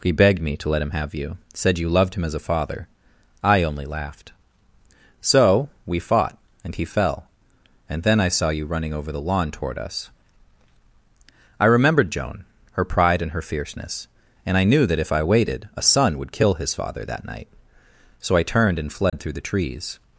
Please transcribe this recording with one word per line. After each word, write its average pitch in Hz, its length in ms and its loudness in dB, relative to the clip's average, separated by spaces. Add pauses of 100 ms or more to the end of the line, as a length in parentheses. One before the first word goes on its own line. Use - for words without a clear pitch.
He 92 80 2
begged 95 300 4
me 73 160 -4
to - 120 -6
let 76 120 0
him 76 100 -4
have 76 240 -4
you; 76 260 -8 (140)
said 92 240 0
you 85 120 -2
loved 92 240 2
him 92 100 -4
as 76 100 -4
a 76 120 -8
father; 78 420 -4 (560)
I 101 200 6
only 73 220 -4
laughed. 76 460 -10 (880)
So 127 500 4 (160)
we 87 140 -2
fought, - 380 0 (260)
and 82 100 -8
he 87 120 -4
fell; 90 440 -2 (600)
and 80 140 -6
then 110 180 4
I 90 80 2
saw 87 180 0
you 78 180 -2
running 80 280 -4
over 76 180 -6
the 73 80 -6
lawn 85 320 -2
toward - 260 -6
us. - 320 -10 (1500)
"I 107 60 4
remembered 123 460 4
Joan, 65 340 -8 (260)
her 92 140 0
pride 87 360 2
and 80 100 -4
her 82 100 -4
fierceness, - 680 -8 (380)
and 92 100 0
I 92 80 4
knew 127 220 6
that 80 140 2
if 78 120 -2
I 78 100 2
waited 92 540 0
a - 60 -8
son 110 360 2
would 135 140 -8
kill 104 220 2
his - 200 -4
father - 300 -8
that 57 220 -8
night. - 240 -14 (720)
So 90 160 2
I 85 120 2
turned 101 300 2
and 76 140 -6
fled 87 260 0
through 73 160 -6
the - 140 -10
trees. 71 500 -4 (180)